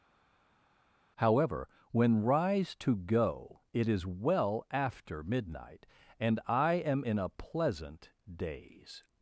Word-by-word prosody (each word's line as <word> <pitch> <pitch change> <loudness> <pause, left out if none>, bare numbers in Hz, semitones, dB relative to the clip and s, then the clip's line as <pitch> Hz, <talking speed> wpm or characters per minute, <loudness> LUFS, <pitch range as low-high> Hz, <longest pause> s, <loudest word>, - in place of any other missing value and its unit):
However, - - +3 0.2
when 115 -2 +5
rise 175 - +2
to 130 -5 +1
go, 115 +5 0
it 115 -2 +1
is 100 -5 +1
well 105 - 0
after 125 - -4
midnight, 105 - -6 0.3
and 110 0 +1
I 165 +3 +3
am 145 -6 0
in 110 -3 0
a 90 -2 -2
pleasant 85 - -5 0.2
daze. - - -10
115 Hz, 110 wpm, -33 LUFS, 95-140 Hz, 0.3 s, when